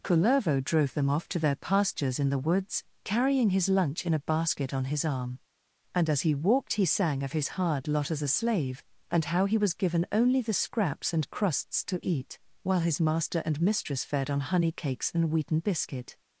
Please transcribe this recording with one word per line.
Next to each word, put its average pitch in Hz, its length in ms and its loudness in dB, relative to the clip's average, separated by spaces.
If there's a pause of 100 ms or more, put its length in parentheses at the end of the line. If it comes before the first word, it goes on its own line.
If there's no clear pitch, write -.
Kullervo 180 600 2
drove 151 320 0
them 139 140 2
off 147 200 -2
to 165 100 -4
their 151 160 2
pastures 165 640 -2
in 139 100 2
the 135 100 0
woods, 175 440 -2 (200)
carrying 247 480 2
his 185 180 0
lunch 185 360 0
in 170 100 2
a 156 40 -2
basket 156 540 -2
on 131 120 0
his 143 200 -2
arm. 127 320 -4 (560)
And 170 160 2
as 147 120 0
he 156 120 2
walked 185 400 0
he 208 120 2
sang 151 360 0
of 135 120 -4
his 151 160 -2
hard 165 380 -2
lot 147 220 0
as 147 140 -2
a 147 40 -2
slave, 143 560 -2 (280)
and 165 140 2
how 175 200 2
he 202 120 0
was 202 180 2
given 170 360 0
only 247 300 2
the 220 120 -2
scraps - 600 -2
and 156 160 0
crusts - 560 -2
to 180 160 -4
eat, 143 380 -2 (240)
while 185 160 2
his 165 200 0
master 160 460 0
and 156 160 -2
mistress 170 420 -2
fed 139 260 -2
on 143 100 0
honey 165 320 0
cakes - 420 -4
and 165 160 2
wheaten 156 300 0
biscuit. 151 580 -4 (220)